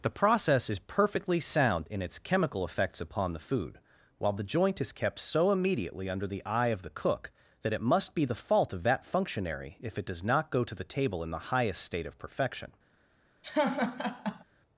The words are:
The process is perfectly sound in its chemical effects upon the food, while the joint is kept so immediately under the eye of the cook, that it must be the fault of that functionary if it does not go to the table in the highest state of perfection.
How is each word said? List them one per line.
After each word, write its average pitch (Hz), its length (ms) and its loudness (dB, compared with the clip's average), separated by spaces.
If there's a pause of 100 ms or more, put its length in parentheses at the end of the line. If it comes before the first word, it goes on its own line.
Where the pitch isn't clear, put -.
The - 80 0
process 202 600 4
is 104 100 -2
perfectly 190 600 2
sound 110 520 2
in 104 100 -4
its 87 160 -4
chemical 151 480 0
effects - 360 0
upon 90 320 -2
the 80 120 -10
food, 82 320 -2 (400)
while 104 160 0
the 104 100 -4
joint 185 380 0
is - 100 -2
kept - 280 -2
so 175 320 2
immediately 160 580 0
under 95 160 -2
the 95 180 -6
eye 117 260 0
of 104 120 -2
the - 80 -12
cook, - 420 -2 (300)
that 107 120 -2
it 104 80 -4
must 151 340 2
be 156 100 2
the 123 160 -4
fault 202 320 2
of 90 80 -6
that 120 240 2
functionary 85 720 -2
if - 200 -6
it 98 60 -6
does 87 180 -6
not 135 260 0
go 123 140 2
to 113 100 -4
the 95 100 -8
table 107 380 -2
in 82 80 -4
the 82 240 -6
highest 120 300 0
state 82 240 -4
of - 100 -12
perfection. - 560 -6 (2000)